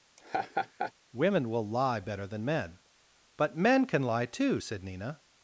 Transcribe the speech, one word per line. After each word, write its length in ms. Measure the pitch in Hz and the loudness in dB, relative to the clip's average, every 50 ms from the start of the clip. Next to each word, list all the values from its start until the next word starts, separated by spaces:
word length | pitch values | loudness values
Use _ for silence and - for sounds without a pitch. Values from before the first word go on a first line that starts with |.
| _ _ _ - - - - - - - - - - - _ _ - - _ _ _ _ | _ _ _ -20 -14 -6 -4 -4 -4 -2 -4 -6 -6 -6 _ _ -8 -8 _ _ _ _
Women 360 | - 113 151 196 208 170 127 113 | -2 0 2 2 4 2 0 2
will 180 | 110 117 110 | 0 -2 -2
lie 340 | 104 110 123 135 131 120 110 | 0 0 0 2 2 0 -2
better 260 | 92 110 104 98 101 | -2 -4 -6 -6 -6
than 180 | 92 110 107 110 | -6 -6 -4 -2
men." 360 | 135 160 147 101 85 87 - _ _ _ _ _ _ _ _ _ _ _ | -2 -2 -2 -2 -6 -10 -18 _ _ _ _ _ _ _ _ _ _ _
"But 200 | - 147 151 - | -2 -2 0 0
men 300 | 156 185 233 269 269 262 | 2 4 6 6 6 4
can 160 | - - 143 | 4 2 2
lie 240 | 135 123 113 117 123 | 2 2 2 0 0
too," 340 | 123 - - 269 277 190 110 | -2 -2 0 0 2 2 0
said 240 | - - 110 95 | -2 -6 -8 -8
Nina. 380 | 90 95 92 92 98 127 156 - _ _ _ _ | -8 -10 -10 -8 -8 -10 -10 -12 _ _ _ _